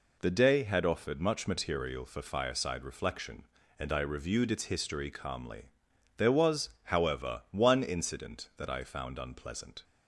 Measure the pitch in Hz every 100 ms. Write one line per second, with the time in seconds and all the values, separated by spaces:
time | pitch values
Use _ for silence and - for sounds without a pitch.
0 | _ _ 90 90 131 143 107 92 85 80
1 | - 73 92 110 - 90 - 71 64 64
2 | 62 73 - 71 65 - 71 64 65 -
3 | 92 - - 53 - _ _ _ 73 73
4 | 71 73 78 110 117 107 - 87 - 76
5 | 71 - 69 64 60 53 - _ _ _
6 | _ - 110 139 165 151 - - - 87
7 | 82 69 64 58 _ 98 120 131 127 87
8 | - - - - - - 71 64 65 76
9 | 65 67 64 60 60 - - - - _